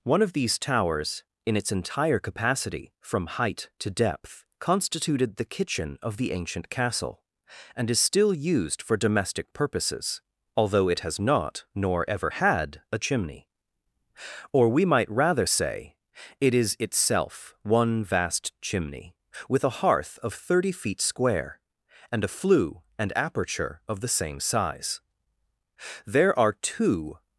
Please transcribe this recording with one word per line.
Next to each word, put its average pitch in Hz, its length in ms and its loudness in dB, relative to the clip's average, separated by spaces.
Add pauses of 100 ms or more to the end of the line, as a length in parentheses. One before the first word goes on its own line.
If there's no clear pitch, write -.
One 165 200 4
of 185 100 0
these 127 240 0
towers, 87 640 0 (220)
in 110 100 2
its - 160 0
entire 120 460 0
capacity, 110 840 -4
from - 380 -4
height 110 400 -4
to - 140 -6
depth, - 540 -2 (120)
constituted 151 760 0
the - 100 -4
kitchen 80 560 -6
of 104 160 -4
the 120 140 -2
ancient 87 400 -6
castle, 117 500 -4 (540)
and 120 120 -2
is 117 140 2
still 202 320 4
used 139 480 0
for 113 160 0
domestic 104 560 0
purposes, - 680 -4 (360)
although 101 320 4
it 87 120 0
has 85 180 -6
not, 104 460 0 (100)
nor 92 340 2
ever 92 220 -2
had, 90 520 0 (120)
a 110 60 -4
chimney; 85 500 -4 (1040)
or 123 160 8
we 147 160 4
might 131 260 2
rather 127 360 2
say, 60 500 -2 (440)
it 131 140 4
is 117 260 2
itself - 840 -2
one 113 420 2
vast 87 560 -2
chimney, 78 540 -6 (340)
with 131 160 2
a 127 160 0
hearth 135 400 2
of 113 140 -6
thirty 180 400 0
feet - 280 -6
square, 104 600 0 (500)
and 104 140 0
a 98 40 -2
flue 101 540 2 (160)
and 104 180 -2
aperture 98 680 -4
of 101 140 -6
the 120 80 -6
same 73 320 -4
size. - 600 -4 (1040)
There 151 320 2
are 107 180 4
two 85 640 -2 (200)